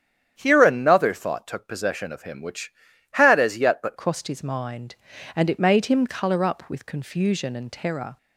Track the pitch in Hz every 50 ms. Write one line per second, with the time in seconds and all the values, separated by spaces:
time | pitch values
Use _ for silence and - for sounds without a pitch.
0 | _ _ _ _ _ _ _ _ - 269 294 294 254 165 127 123 127 147 175 190
1 | 156 110 92 - - 101 71 - _ - - 104 _ - 110 90 104 98 87 -
2 | 101 82 76 71 - 87 76 69 78 85 - - - - _ _ _ _ _ _
3 | _ _ - - 285 277 233 151 123 110 101 113 131 123 110 - - 110 _ -
4 | - 175 160 - - - 143 - - 135 135 127 123 120 120 120 120 123 - _
5 | _ _ - - - - - 165 165 165 - - 180 185 202 220 214 - 262 269
6 | 254 233 - - - 185 190 175 185 185 - - - - - 131 - - - 147
7 | 131 - - 170 185 202 196 - - 127 123 120 123 120 - - - 170 165 143
8 | 127 127 135 _ _ _ _